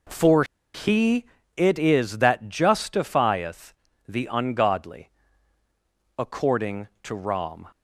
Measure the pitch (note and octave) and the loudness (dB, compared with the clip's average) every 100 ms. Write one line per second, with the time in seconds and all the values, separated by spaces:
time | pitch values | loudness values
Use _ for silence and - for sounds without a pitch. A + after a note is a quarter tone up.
0 | - - E3 D#3+ C#3 _ _ - - G#3+ | -18 2 4 4 2 _ _ -6 0 2
1 | A3+ A#3+ - _ _ - F#3 D#3 D#3 C#3+ | 2 0 -6 _ _ 0 0 2 2 2
2 | A2 G#2+ B2 B2 A2 - F3 G#3+ - G#3 | 0 2 2 2 -6 0 2 2 -2 -4
3 | D3 D3 A#2 F#2+ E2+ - - _ _ _ | 0 2 2 0 -4 -12 -20 _ _ _
4 | - G#2+ B2 A#2 B2+ A#2 G#2+ F#2+ E2+ D#2+ | -8 -8 -4 -4 -4 2 2 2 -6 -18
5 | - _ _ _ _ _ _ _ _ _ | -20 _ _ _ _ _ _ _ _ _
6 | _ - A#2+ - C#3+ A#2+ G#2 G2+ G#2 _ | _ -8 -8 -2 0 0 -2 -8 -12 _
7 | - G#2+ G2 F#2+ E2 E2 E2+ _ | -12 -8 -4 -4 -4 -10 -20 _